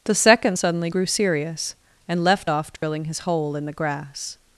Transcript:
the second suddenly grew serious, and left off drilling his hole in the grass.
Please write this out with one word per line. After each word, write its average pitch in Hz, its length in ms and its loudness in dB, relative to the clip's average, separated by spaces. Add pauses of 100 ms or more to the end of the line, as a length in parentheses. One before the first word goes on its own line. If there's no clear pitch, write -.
the 208 100 2
second 214 440 6
suddenly 170 320 0
grew 185 200 0
serious, 165 680 -2 (320)
and 175 160 -2
left 180 280 2
off 156 240 -2
drilling 156 320 -6
his 156 160 -6
hole 151 360 -2
in 147 100 -6
the 147 60 -6
grass. 143 680 -6 (200)